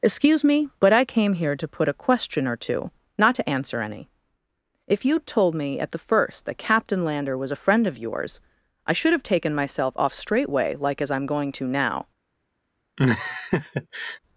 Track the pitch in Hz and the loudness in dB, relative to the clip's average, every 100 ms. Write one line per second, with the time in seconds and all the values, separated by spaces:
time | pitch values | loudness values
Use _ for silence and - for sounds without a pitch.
0 | 208 - 294 311 285 294 294 _ 196 220 | 2 4 4 6 4 2 0 _ 4 6
1 | 262 226 202 180 156 143 151 - 147 - | 4 2 2 2 0 -2 -6 -2 -2 0
2 | - 247 - - 131 120 - 123 - _ | 0 0 0 -4 -2 -4 -4 -4 -4 _
3 | _ - 214 254 - 135 - 117 107 104 | _ 2 2 2 -2 -4 -4 -6 -6 -10
4 | - _ _ _ _ _ _ _ _ 202 | -16 _ _ _ _ _ _ _ _ 0
5 | 262 320 - 233 185 160 143 135 139 165 | 2 0 0 2 2 2 -4 -4 -6 -8
6 | - 220 - - - - - 220 - 190 | 0 0 0 -6 -12 -10 2 0 2 -2
7 | 165 147 143 131 131 139 - 220 208 127 | 0 -2 -4 -4 -4 -2 4 4 2 -2
8 | 113 - - - _ _ _ _ - - | -6 -6 -8 -10 _ _ _ _ -4 0
9 | 320 330 - 180 156 151 139 - 131 - | 2 0 0 -2 0 -2 -4 -2 -4 0
10 | 139 - - 220 294 139 85 143 143 143 | -2 -2 -2 -2 0 0 -2 -2 -4 -2
11 | 139 135 139 147 143 - 131 135 131 67 | -4 -2 -2 -2 -4 -4 -4 -2 -2 -4
12 | - _ _ _ _ _ _ _ _ - | -10 _ _ _ _ _ _ _ _ 0
13 | 131 107 - - - 175 - 147 - - | 2 2 -4 -10 -2 -4 -2 -10 -8 -12
14 | - - _ | -12 -14 _